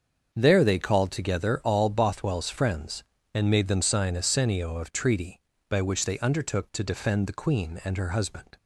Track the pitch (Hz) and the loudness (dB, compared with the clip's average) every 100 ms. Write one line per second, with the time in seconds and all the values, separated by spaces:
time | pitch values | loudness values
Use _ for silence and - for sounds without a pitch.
0 | _ _ _ - 131 190 117 92 - 101 | _ _ _ 4 6 6 6 2 4 2
1 | 95 - 98 90 104 123 113 104 107 104 | 2 -2 -4 -2 -2 -2 0 2 2 2
2 | 110 - 104 90 - - 127 80 - - | 0 0 -4 -4 -6 -2 -2 -2 -8 -14
3 | _ _ _ 110 104 107 98 95 - 107 | _ _ _ -2 2 2 2 0 0 0
4 | 95 87 - 135 123 95 82 82 82 - | -2 -2 -2 0 0 0 -4 -6 -8 -2
5 | 131 104 82 - _ _ _ 101 95 95 | 0 0 -4 -14 _ _ _ -2 0 -2
6 | - 95 123 151 - 101 - - 101 110 | -2 -2 -2 -2 -2 -4 -4 -6 -6 -4
7 | - 104 98 - - 131 82 80 95 92 | 0 0 -2 -4 -2 -2 -2 -6 -6 -4
8 | 90 107 98 - - - | -2 -2 -4 -8 -20 -20